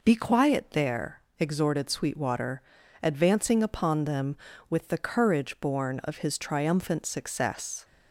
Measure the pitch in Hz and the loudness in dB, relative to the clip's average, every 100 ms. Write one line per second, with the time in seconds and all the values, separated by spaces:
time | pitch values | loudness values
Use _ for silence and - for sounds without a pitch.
0 | - 233 - 233 294 277 - 156 139 117 | 6 4 4 4 4 2 0 0 0 -2
1 | - - _ _ 151 151 151 143 135 - | -6 -10 _ _ -4 0 0 0 -2 -2
2 | 151 147 135 123 123 131 _ - _ - | -2 -2 -2 -2 -4 -6 _ -20 _ -4
3 | 160 143 175 208 - 226 214 - 170 156 | -4 4 4 4 2 2 0 0 0 0
4 | 147 139 135 147 - - _ 165 - 165 | 0 -2 -4 -6 -14 -20 _ -4 -2 -4
5 | - - 233 156 135 - 147 135 131 131 | -2 2 2 2 -2 -6 -2 -2 -2 -4
6 | - - 151 - - 147 151 185 - 160 | -6 -4 -4 -4 -4 -2 2 0 0 -4
7 | - - - - 120 - - - - _ | -4 -8 -8 -4 -4 -4 -10 -12 -16 _
8 | _ | _